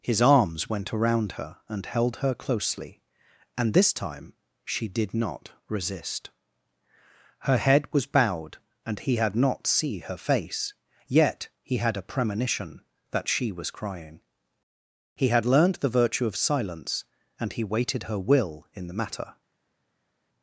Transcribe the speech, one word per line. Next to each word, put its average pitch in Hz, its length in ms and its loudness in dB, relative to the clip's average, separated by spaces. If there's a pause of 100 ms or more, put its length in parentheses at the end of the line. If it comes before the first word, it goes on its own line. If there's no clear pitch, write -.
His 107 200 2
arms 117 460 6
went 101 260 -2
around 113 400 2
her 78 240 -8 (120)
and 104 160 -4
held 120 320 0
her 135 160 0
closely, - 680 -4 (540)
and 113 180 0
this 190 200 4
time 76 400 -8 (320)
she - 220 -6
did 101 260 -2
not 107 400 -4 (160)
resist. - 600 -6 (1080)
Her 131 180 2
head 139 360 4
was 139 140 2
bowed, 98 500 0 (260)
and 107 160 -4
he 127 180 0
had 110 180 2
not 127 320 0
see 123 320 -2
her 90 180 -8
face, - 560 -2 (340)
yet 139 420 2 (120)
he 127 160 -4
had 107 200 0
a 95 40 -4
premonition 107 800 -4 (300)
that 95 160 -2
she 120 240 -2
was 87 180 -8
crying. 85 520 -10 (920)
He 135 120 2
had 117 180 4
learned 151 300 6
the 120 200 -2
virtue 120 300 2
of 107 100 -2
silence, 95 680 -4 (340)
and 113 140 -4
he 117 100 -4
waited 110 400 -2
her 107 160 -4
will 95 540 2
in 90 140 -8
the 87 100 -6
matter. - 380 -6 (1080)